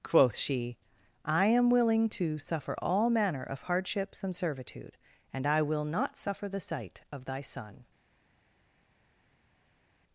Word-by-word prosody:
Quoth 130 -9 +6
she," 120 -4 0 0.5
I 160 +5 +3
am 245 +3 +5
willing 225 -2 +4
to 175 -8 -1
suffer 155 -1 -2
all 205 +6 +2
manner 200 - +1
of 135 - -7
hardships 190 +3 -1
and 185 -2 -3
servitude, 150 -9 -4 0.4
and 135 +1 -4
I 150 +2 +4
will 150 0 0
not 150 +4 -2
suffer 200 +1 -3
the 195 0 -4
sight 180 - -5
of 140 -3 -10
thy 135 +1 -5
son." 120 -2 -6
165 Hz, 135 wpm, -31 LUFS, 135-200 Hz, 0.5 s, Quoth